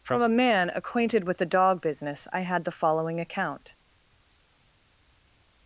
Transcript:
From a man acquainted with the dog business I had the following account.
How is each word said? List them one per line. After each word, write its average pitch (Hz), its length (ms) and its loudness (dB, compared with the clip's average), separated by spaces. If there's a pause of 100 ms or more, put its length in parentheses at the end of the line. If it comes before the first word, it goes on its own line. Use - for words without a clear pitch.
From 247 200 0
a 226 120 4
man 226 360 4
acquainted 226 560 0
with 180 100 -2
the 185 80 0
dog 185 340 4
business 147 540 -4
I 180 60 -2
had 180 240 -2
the 175 80 -4
following 160 480 0
account. 170 560 -6 (1900)